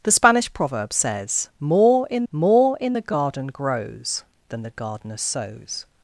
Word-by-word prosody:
The 215 - 0
Spanish 240 +2 +6
proverb 110 -7 -5
says: 100 -1 0
"More 220 - +4
in 245 -2 -2
more 235 - +4
in 250 -1 -2
the 235 - -3
garden 140 -7 -3
grows 130 - -5 0.3
Than 115 0 -9
the 115 - -11
gardener 110 -2 -11
sows." - - -6
145 Hz, 150 wpm, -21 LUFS, -, 0.3 s, Spanish